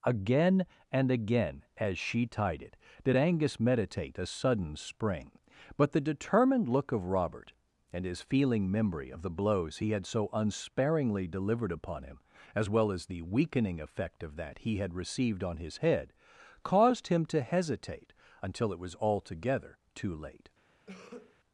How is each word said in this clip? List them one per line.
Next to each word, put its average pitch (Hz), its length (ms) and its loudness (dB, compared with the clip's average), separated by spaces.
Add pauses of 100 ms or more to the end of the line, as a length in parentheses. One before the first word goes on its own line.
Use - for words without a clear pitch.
Again 139 600 4 (260)
and 131 200 4
again, 107 520 2 (140)
as 101 220 0
she 120 260 0
tied 101 380 -2
it, - 120 -18 (280)
did 127 140 4
Angus 151 440 2
meditate 113 580 2
a 92 80 -2
sudden 90 520 0
spring, - 640 -4 (360)
but 143 160 2
the 165 80 2
determined 202 720 2
look 135 240 0
of 101 100 0
Robert, 90 480 -2 (400)
and 90 140 -4
his 90 160 -4
feeling 123 480 2
memory 90 400 0
of 82 140 -12
the 95 60 -4
blows 90 480 0
he 107 140 -2
had 101 140 -2
so 107 280 -2
unsparingly 113 920 0
delivered 98 460 -2
upon 82 320 -8
him, 71 160 -16 (340)
as 104 160 0
well 107 220 4
as 92 160 -6
the 85 160 -8
weakening 101 560 0
effect - 420 -8
of 76 140 -10
that 78 240 -10
he 110 160 -2
had 95 180 -4
received 98 500 -2
on 87 140 -4
his 80 200 -10
head, - 360 0 (480)
caused 226 460 4
him 170 180 2
to 156 160 0
hesitate 160 720 -4 (280)
until 95 320 -2
it 85 60 -8
was 90 180 -8
altogether 107 800 -2 (160)
too 98 200 -4
late. 76 360 -12 (1040)